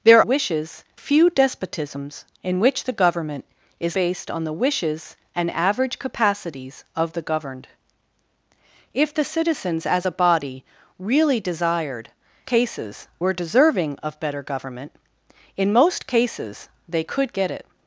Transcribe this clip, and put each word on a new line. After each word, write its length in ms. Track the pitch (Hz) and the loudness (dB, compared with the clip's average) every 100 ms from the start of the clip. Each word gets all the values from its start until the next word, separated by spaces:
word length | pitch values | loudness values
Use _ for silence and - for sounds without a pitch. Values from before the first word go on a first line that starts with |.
There 200 | 220 226 | 10 8
wishes 640 | 185 277 - 156 160 - _ | 6 2 0 -4 -4 -14 _
few 340 | - - 294 339 | -20 2 4 6
despotisms 920 | 302 262 - 185 - 147 143 139 - - _ | 4 2 0 -8 -6 -6 -8 -10 -12 -20 _
in 180 | 185 180 | -2 2
which 240 | 233 - | 2 2
the 80 | - | -8
government 520 | 220 180 170 156 143 - _ _ _ | 2 2 2 -6 -8 -12 _ _ _
is 180 | 170 | -2
based 380 | 190 180 185 - | 0 0 -2 -6
on 140 | 165 | -4
the 80 | 160 | -4
wishes 640 | 160 262 - 160 156 - - _ | 0 -2 0 -2 -4 -10 -20 _
and 160 | 175 170 | -4 -2
average 480 | 156 180 214 262 - | 0 0 0 -2 -4
capacities 880 | 254 - 214 202 175 147 131 - _ | -10 0 0 0 -8 -10 -14 -16 _
of 200 | - 165 | -4 -2
the 80 | 165 | -2
governed. 460 | 156 156 147 131 127 _ _ _ _ _ _ _ _ _ _ _ _ | -2 -4 -4 -12 -14 _ _ _ _ _ _ _ _ _ _ _ _
If 180 | 240 294 | -2 0
the 120 | - | 0
citizens 640 | 285 330 320 311 185 160 - | -2 0 0 -2 -2 -4 0
as 200 | 180 | 0
a 60 | 180 | -2
body 540 | 175 180 165 143 131 _ _ _ _ | 2 2 2 0 -10 _ _ _ _
really 420 | 190 277 311 247 | 0 2 4 2
desired 680 | 185 165 170 170 151 123 113 _ _ _ | -2 -2 0 0 -2 -8 -12 _ _ _
cases 640 | - 240 240 - 107 107 - _ | 0 0 0 -4 -8 -10 -20 _
were 100 | 185 | -2
deserving 680 | 180 165 220 311 233 156 139 | -2 0 4 4 4 -2 -4
of 160 | 151 - | -8 -6
better 240 | 156 143 | -6 -6
government, 480 | 135 135 135 123 143 _ _ _ _ _ _ - | -6 -8 -6 -10 -12 _ _ _ _ _ _ -2
in 160 | 196 | 2
most 340 | 214 339 - - | 4 4 2 -2
cases 640 | 247 240 - 113 101 - _ - | 0 0 -4 -10 -10 -18 _ -6
they 160 | 165 | -4
could 280 | 160 - 269 | -4 -4 -4
get 180 | - 185 | -2 -4
it. 160 | 135 - _ | -4 -12 _